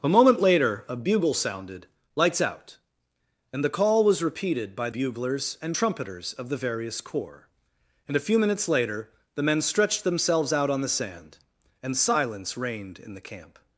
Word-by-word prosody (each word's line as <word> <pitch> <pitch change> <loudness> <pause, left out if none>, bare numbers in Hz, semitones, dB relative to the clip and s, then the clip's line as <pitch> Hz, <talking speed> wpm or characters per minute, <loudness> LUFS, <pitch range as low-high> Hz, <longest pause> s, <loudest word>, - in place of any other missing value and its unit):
A 140 - +1
moment 240 +6 +8
later 175 - +4
a 125 - -5
bugle 170 - +1
sounded 95 -1 -4 0.3
"lights - - +3
out," - - -4 0.8
and 140 +2 -4
the 145 - +2
call 215 +5 +3
was 200 -5 +3
repeated 155 - -3
by 120 +2 -3
buglers 130 +2 -4
and 165 +1 -5
trumpeters 130 - -3
of 125 -1 -11
the 145 - -3
various 115 -3 -5
corps, - - -9 0.6
and 145 - -6
a - - +4
few 215 +10 +1
minutes 205 -3 +1
later 110 -7 0 0.2
the 145 - -5
men 155 +1 +2
stretched 210 +5 +2
themselves 165 -3 +1
out 140 -1 +1
on 135 -1 -1
the 135 - -3
sand, 90 - -4 0.4
and 130 0 -4
silence 120 - +1
reigned 110 -7 -7
in 105 - -15
the 95 - -15
camp. - - -16
140 Hz, 175 wpm, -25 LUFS, 115-175 Hz, 0.8 s, moment